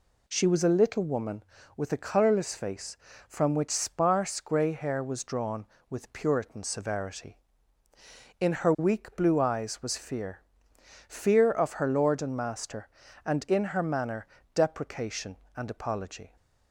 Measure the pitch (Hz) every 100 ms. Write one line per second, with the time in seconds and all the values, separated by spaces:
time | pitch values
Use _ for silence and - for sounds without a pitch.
0 | _ _ _ - 185 175 170 175 226 226
1 | 165 127 110 104 _ - - - 147 147
2 | - 196 220 208 - - 104 95 - -
3 | - - - - 147 151 147 - - -
4 | 170 185 190 - - 156 156 156 151 135
5 | 131 127 - 127 110 110 107 _ _ 123
6 | - - 156 135 110 110 95 - 107 101
7 | 95 - 101 - _ _ _ _ _ _
8 | - - - _ 175 165 175 160 170 214
9 | - - 175 156 131 113 110 - 127 -
10 | - 123 98 92 _ _ _ _ - -
11 | - - 202 214 226 - 151 - 139 139
12 | 147 147 143 127 120 113 - 110 - _
13 | - - - 151 - 190 202 180 165 139
14 | 120 110 - - _ - 156 - 147 -
15 | 113 - 101 92 _ - 117 - - 104
16 | 95 - - _ _ _ _